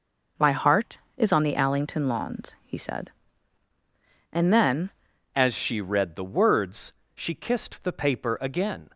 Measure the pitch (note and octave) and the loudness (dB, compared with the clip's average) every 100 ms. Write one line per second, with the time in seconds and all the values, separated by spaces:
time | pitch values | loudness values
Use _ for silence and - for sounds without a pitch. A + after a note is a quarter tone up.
0 | _ _ _ _ D3+ C#3+ D3+ E3+ - - | _ _ _ _ 2 4 4 4 2 -14
1 | _ - G#3 D#3 D3+ - C3+ C#3 D3 D#3+ | _ -2 2 4 2 2 0 0 -2 -2
2 | C#3 A#2 - - - - _ B2+ - - | 0 -2 -4 -8 -12 -18 _ -10 -8 -10
3 | - _ _ _ _ _ _ _ _ _ | -10 _ _ _ _ _ _ _ _ _
4 | _ _ _ - F3 A3+ D3+ C3+ F#3 _ | _ _ _ 0 4 4 4 0 -6 _
5 | _ _ _ C#3 B2+ - - A2+ F#2 G2+ | _ _ _ 2 2 2 -4 -4 0 0
6 | F#2 D#2+ F#2+ B2+ A3 C3 F#2+ G2 - _ | 0 -4 -6 0 2 2 -2 -8 -16 _
7 | _ - - D#3+ - A#3+ - - F#3 - | _ -12 -10 -8 -4 -4 -4 -8 -8 -2
8 | D3 B2+ B2 A2+ C#3 E3 G#3 G#2 D#2 | -4 -2 -4 -4 -4 -4 -4 -6 -12